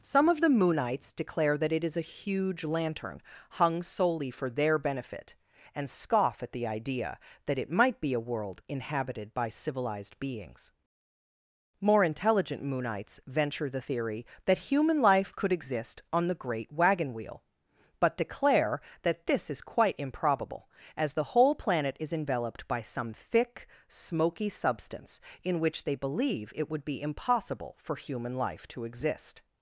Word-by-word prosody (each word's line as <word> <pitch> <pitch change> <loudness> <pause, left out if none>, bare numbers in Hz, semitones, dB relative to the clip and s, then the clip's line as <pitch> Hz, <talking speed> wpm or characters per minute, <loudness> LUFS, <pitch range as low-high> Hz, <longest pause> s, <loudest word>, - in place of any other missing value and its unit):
Some 280 +3 +6
of 340 -2 +3
the 330 - +6
Moonites 160 - +3
declare 155 -2 0
that 155 0 +1
it 160 +1 +1
is 165 -1 0
a 165 -1 -3
huge 190 -2 -3
lantern, 160 0 -3 0.3
hung 170 +1 +2
solely 170 -6 +1
for 130 +1 -5
their 150 +5 +3
benefit, 140 -4 -6 0.4
and 145 -1 -4
scoff - - +3
at - - -9
the 120 -1 -4
idea 115 +3 -4 0.3
that 140 -2 -1
it - - -5
might 235 - +4
be 145 -4 -1
a 120 - +1
world 110 -5 -6
inhabited 130 -6 -5
by 120 -2 -1
civilized 110 -6 -2
beings. 125 -8 -9 1.1
More 210 0 +7
intelligent 180 -1 +2
Moonites 125 -7 -2
venture 145 +1 -1
the 135 0 -5
theory 120 -3 -4 0.2
that 190 +7 +2
human 300 +1 +4
life 195 -2 +6
could 195 -2 -1
exist 130 -10 -1
on 170 +1 +2
the 180 - 0
great 120 -3 -6
wagon 170 -3 +3
wheel, 110 -2 -11 0.6
but - - +3
declare - - +2 0.2
that - - -1
this - - +2
is - - 0
quite - - +2
improbable, 140 -1 -2 0.3
as 155 -2 0
the 155 -2 -2
whole 255 +5 +6
planet 155 - 0
is 155 +1 -2
enveloped 130 -7 -3
by 120 - -2
some 115 +1 -2
thick, 240 - 0 0.2
smoky 170 +5 +1
substance - - +1 0.2
in 180 -2 -1
which 160 0 +1
they 140 - 0
believe 140 - -2
it 155 -1 -4
would 155 -2 -5
be 140 -2 -5
impossible 205 +11 -1
for 155 - -6
human 125 -3 -6
life 130 0 -4
to 120 - -9
exist. 120 +1 -1
150 Hz, 160 wpm, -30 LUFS, 125-175 Hz, 1.1 s, More